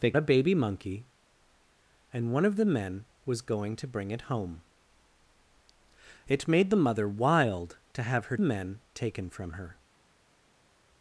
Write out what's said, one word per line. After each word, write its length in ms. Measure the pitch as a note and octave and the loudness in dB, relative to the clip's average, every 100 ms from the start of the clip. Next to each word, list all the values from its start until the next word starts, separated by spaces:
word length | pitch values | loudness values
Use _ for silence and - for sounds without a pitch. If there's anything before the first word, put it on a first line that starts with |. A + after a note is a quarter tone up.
They 100 | A#2+ C#3+ | 4 2
a 40 | |
baby 340 | D3 C3 D3 | 6 4 6
monkey, 520 | F#3 A2 F#2+ G2+ G2 B2 _ _ _ _ _ _ _ _ _ _ | 2 2 -2 -8 -10 -12 _ _ _ _ _ _ _ _ _ _
and 200 | B2 A#2 | -4 -2
one 120 | C3 | 2
of 120 | G3+ G3+ | 2 4
the 80 | |
men 400 | G#3+ C3 F#2+ F#2+ A2 _ | 2 2 -2 -8 -12 _
was 160 | - A#2+ | -6 -6
going 360 | - G#2+ G#2 A2 | -2 -2 -2 -6
to 100 | C3+ | -6
bring 240 | A2 G2 | -6 -6
it 120 | A2+ | -8
home. 400 | - B2 F2+ E2 _ _ _ _ _ _ _ _ _ _ _ _ _ _ - - - | -4 -4 -4 -10 _ _ _ _ _ _ _ _ _ _ _ _ _ _ -20 -20 -4
It 220 | C#3 - | -2 2
made 200 | E3 F#3+ | 2 4
the 80 | G#3 | 4
mother 300 | C3+ A2 G#2 | 4 2 -2
wild 720 | G2+ C3 E3 B2 F#2 F2 - _ | 0 2 4 2 0 -8 -14 _
to 100 | - | -8
have 240 | A2+ B2 - | -2 -2 -2
her 100 | A#2+ | 0
men 400 | F#3 G2+ F#2 G2+ _ | 0 0 -6 -10 _
taken 360 | - A#2+ - F#2 | -6 -6 -4 -10
from 240 | - F2+ | -8 -10
her. 260 | E2+ F2 - _ _ _ _ _ _ _ _ _ _ _ _ | -10 -14 -16 _ _ _ _ _ _ _ _ _ _ _ _